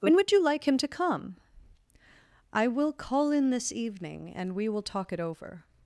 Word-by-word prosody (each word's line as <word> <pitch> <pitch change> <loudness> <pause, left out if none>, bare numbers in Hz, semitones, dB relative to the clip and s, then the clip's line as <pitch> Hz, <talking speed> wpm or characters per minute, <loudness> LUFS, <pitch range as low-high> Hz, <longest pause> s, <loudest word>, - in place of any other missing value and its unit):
"When 320 - +7
would 400 +2 +4
you 405 -1 +8
like 295 -2 +1
him 270 -2 +4
to 295 - +1
come?" 350 +4 -3 1.2
"I 220 - +3
will 290 +5 +1
call 290 0 0
in 285 -3 +3
this 250 -1 -1
evening, 195 -8 -8
and 185 0 -7
we 210 +2 -2
will 210 -1 -2
talk 195 -2 -6
it 175 - -5
over." 165 +1 -8
245 Hz, 195 wpm, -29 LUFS, 190-295 Hz, 1.2 s, you